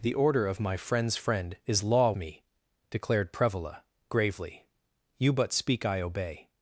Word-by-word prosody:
"The 120 Hz, +1 st, -1 dB
order 140 Hz, -6 st, +4 dB
of 95 Hz, -1 st, -4 dB
my 95 Hz, -4 st, -2 dB
friend's 115 Hz, +3 st, 0 dB
friend 95 Hz, -5 st, -2 dB
is 105 Hz, -4 st, +3 dB
law 120 Hz, +2 st, +5 dB
me," 80 Hz, -5 st, -10 dB, 0.4 s
declared 100 Hz, -6 st, -1 dB
Prevola, 95 Hz, -11 st, -1 dB, 0.3 s
gravely. 105 Hz, -5 st, -2 dB, 0.5 s
"You 140 Hz, +2 st, +4 dB
but 130 Hz, -2 st, +1 dB
speak, 125 Hz, -5 st, +1 dB
I 95 Hz, -1 st, 0 dB
obey." 90 Hz, 0 st, -6 dB
105 Hz, 155 wpm, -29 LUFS, 95-120 Hz, 0.5 s, law